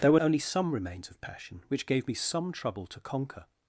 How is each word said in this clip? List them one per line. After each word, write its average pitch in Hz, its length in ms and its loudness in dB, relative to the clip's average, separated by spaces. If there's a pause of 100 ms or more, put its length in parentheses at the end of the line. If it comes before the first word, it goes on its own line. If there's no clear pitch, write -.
There 143 100 8
were 160 80 10
only 156 200 4
some 180 320 0
remains 90 400 -6
of - 100 -18
passion, - 460 -14
which 139 180 -2
gave 131 220 0
me 117 80 -2
some 170 360 -2
trouble 101 360 -4
to - 120 -16
conquer. 135 460 -6 (220)